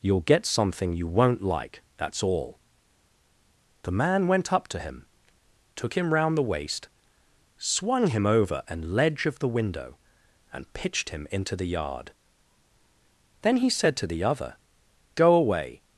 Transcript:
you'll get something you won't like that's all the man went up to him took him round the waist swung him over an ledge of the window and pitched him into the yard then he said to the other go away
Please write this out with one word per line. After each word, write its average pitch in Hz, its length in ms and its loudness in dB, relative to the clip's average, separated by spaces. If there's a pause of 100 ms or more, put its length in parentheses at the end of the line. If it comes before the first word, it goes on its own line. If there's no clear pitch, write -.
you'll 98 200 2
get 147 240 4
something 92 500 0
you 85 120 -4
won't 113 360 2
like 85 420 -4 (140)
that's 78 260 -6
all 85 360 -2 (1200)
the - 80 -4
man 175 360 2
went 185 260 2
up - 160 0
to 90 100 -8
him 67 260 -10 (720)
took - 200 -6
him 175 180 2
round 160 240 2
the 147 60 2
waist 82 460 -4 (680)
swung 233 520 0
him 107 160 2
over 101 440 2
an 82 260 -6
ledge 147 300 0
of 143 140 -4
the 135 100 -2
window 92 480 -4 (560)
and 67 200 -14
pitched - 360 -6
him 73 220 -10
into 95 260 -4
the 92 100 -4
yard 73 440 -6 (1300)
then 240 160 2
he 247 120 2
said 160 280 0
to 95 100 -6
the 82 160 -4
other 110 340 -2 (580)
go 170 200 8
away 85 460 0 (180)